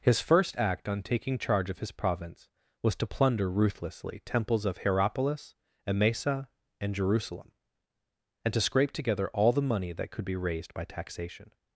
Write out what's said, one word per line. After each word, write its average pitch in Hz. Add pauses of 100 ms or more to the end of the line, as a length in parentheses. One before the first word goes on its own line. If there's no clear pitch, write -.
His 120
first -
act 95
on 101
taking 123
charge 98
of 92
his 104
province 90 (320)
was 113
to 107
plunder 113
ruthlessly 101
temples 113
of 95
Hierapolis, 107 (340)
Emesa, 117 (320)
and 101
Jerusalem, 98 (880)
and 113
to 113
scrape 135
together 104
all 107
the 135
money 101
that 92
could -
be 92
raised 85
by 85
taxation. - (220)